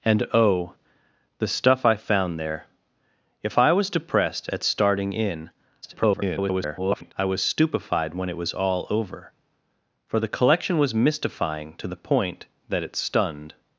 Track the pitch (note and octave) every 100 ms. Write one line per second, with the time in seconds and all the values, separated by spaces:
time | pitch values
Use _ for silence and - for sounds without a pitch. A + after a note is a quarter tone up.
0 | A2+ G#2+ A#2 A#2 A2 F#2 F2 - _ _
1 | _ _ _ _ G#2+ - C3 C3 A#2 G#2+
2 | - G2+ F#2 E2 D#2 D#2 - _ _ _
3 | _ _ _ _ G#2+ - C3 F3+ G3 D#3+
4 | - G#2+ E2+ - - F#2+ - - G2+ G2
5 | G2 G2 A2 E2 D#2+ _ _ _ - -
6 | A2 G2 G2 D#2+ G2 F#2+ D#2 E2+ F#2+ G2+
7 | - - G2 F#2+ - - D#3 G2+ - E2+
8 | D#2+ F2 F#2 E2+ E2+ - F#2+ F#2 - G#2+
9 | G2 F2 - _ _ _ _ _ _ _
10 | _ A2 G#2+ - B2+ F3 - E3+ C#3 A2
11 | B2+ - A#2 - E2 D#2 D#2 - F#2+ E2+
12 | - C3+ F#2 E2+ - _ _ F#2 E2 -
13 | - A#2+ F#2 D2 D2+ - _